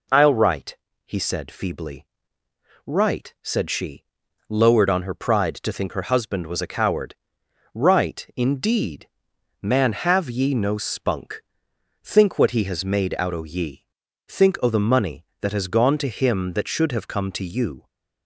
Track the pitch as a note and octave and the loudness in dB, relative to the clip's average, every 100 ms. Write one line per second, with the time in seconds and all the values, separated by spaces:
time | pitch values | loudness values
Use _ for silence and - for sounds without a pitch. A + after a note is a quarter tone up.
0 | _ C#3 D3 A#2 G#2 D2 - - _ _ | _ 4 6 6 2 2 -8 -20 _ _
1 | _ G2+ - E2+ C#2+ - F#2+ E2 D#2 C#2 | _ -6 -4 -6 -8 -6 -6 -6 -8 -10
2 | _ _ _ _ _ _ _ _ - D#3 | _ _ _ _ _ _ _ _ -6 -2
3 | G#3 F2 - _ - G#2+ E2 - E2+ C#2 | 0 -2 -8 _ -4 -2 -2 -4 -6 -10
4 | _ _ _ _ _ G#2+ A2+ A#2 F#2+ F#2 | _ _ _ _ _ 4 6 6 4 2
5 | F#2 F2+ - A2 F2+ D#2 - - F#2+ - | -2 -6 0 0 0 -4 -8 -4 -4 -4
6 | F#2 B2+ A2 F#2+ D#2+ F2 F2+ - G#2+ D#2+ | 0 -2 0 -6 -4 -6 -6 -2 0 0
7 | C2+ - _ _ _ _ _ A2 D3+ F#3 | -6 -14 _ _ _ _ _ 0 2 4
8 | F2 - - - B2 C#3 G3+ A#3 G#2+ C#2+ | 0 -6 -14 -2 0 0 -2 -2 -4 -8
9 | - _ _ _ _ _ G2 C3 B2+ G#2 | -18 _ _ _ _ _ -2 2 0 0
10 | F3 F#3+ D3 A#2+ C#3 B2+ G2+ G#2 - - | 0 0 0 -2 0 0 0 -2 -6 -4
11 | - D2+ - - _ _ _ _ _ _ | -4 -4 -8 -16 _ _ _ _ _ _
12 | - G#3 G#3 - B2 A#2+ F#2+ F2 F#2+ G2+ | 2 4 4 4 4 4 -2 -4 -2 0
13 | F#2 - F2+ E2+ D#2+ E2+ D#2+ C#2+ _ _ | 0 -2 -2 -4 -6 -4 -4 -6 _ _
14 | _ _ _ - G3 - B2 G#2+ G#2 B2+ | _ _ _ 2 2 4 0 2 2 2
15 | F#2+ C#2+ _ _ G2+ G#2 F2+ A2+ B2+ D3 | 0 -8 _ _ -4 -2 0 2 4 2
16 | C3+ - C3 G2 F#2 F#2 - - D#3+ A#2 | -2 0 0 2 -2 -4 -4 -2 0 -2
17 | - G#2 G2 - F#2 G#2 G#2 C2 _ _ | -4 -4 -4 -4 -6 -2 -4 -6 _ _
18 | _ _ | _ _